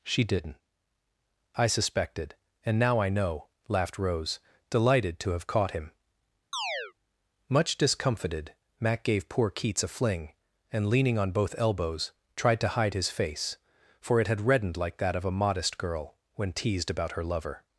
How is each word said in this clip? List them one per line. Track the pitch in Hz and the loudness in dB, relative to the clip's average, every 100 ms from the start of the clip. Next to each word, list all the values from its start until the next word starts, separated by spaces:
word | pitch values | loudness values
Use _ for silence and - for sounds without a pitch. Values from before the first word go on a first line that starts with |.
"She | - - | -2 0
didn't. | 110 95 78 - _ _ _ _ _ _ _ _ _ | 2 0 -2 -14 _ _ _ _ _ _ _ _ _
I | - 117 | 0 2
suspected, | - - - 87 - 76 - _ _ | 2 0 0 -2 -4 -8 -12 _ _
and | - 110 | 0 2
now | 123 120 | 4 4
I | 98 | 2
know," | 101 95 78 - _ - | 2 0 -2 -10 _ -2
laughed | 98 87 - | 0 0 -2
Rose, | 95 82 80 - _ _ _ | -2 0 -4 -8 _ _ _
delighted | 120 117 135 92 82 | 4 6 4 2 -2
to | 98 | -2
have | 87 - | -2 0
caught | 113 95 | 0 0
him. | 82 80 _ _ _ _ _ _ - 762 605 - _ _ _ _ _ _ | -2 -8 _ _ _ _ _ _ -2 -2 -6 -8 _ _ _ _ _ _
Much | 131 139 - | 0 0 0
discomfited, | 143 - 135 113 82 80 76 _ _ _ | 0 2 -2 -2 -4 -6 -10 _ _ _
Mac | 113 113 | -2 0
gave | - 104 - | 2 0 0
poor | - 107 | 0 0
Keats | - 117 - | 0 -2 -2
a | 90 | -4
fling | - 120 87 76 _ _ _ _ | -2 0 0 -6 _ _ _ _
and, | 113 104 | -2 2
leaning | 123 131 113 | 4 4 2
on | 98 | 2
both | 95 104 - | 2 0 2
elbows, | 113 98 82 80 - _ _ | 0 2 -2 -4 -8 _ _
tried | - 120 113 | 0 2 2
to | 104 | 0
hide | - 107 | 0 0
his | 98 90 | 0 -4
face | - 85 76 - - _ _ _ _ | -2 -4 -4 -8 -10 _ _ _ _
for | - 120 | 0 2
it | 107 | 2
had | 107 | 0
reddened | 107 135 101 87 | 2 2 2 -2
like | 87 - | -4 -2
that | 95 | -2
of | 90 | 0
a | 92 | -2
modest | 95 101 92 - - | 0 0 0 -4 -4
girl | 87 80 73 _ _ | -6 -6 -8 _ _
when | - 98 | -6 -6
teased | - 117 95 - | -4 -2 -2 -2
about | 90 82 | -4 -4
her | - | -4
lover. | 85 85 78 67 _ | -4 -4 -6 -12 _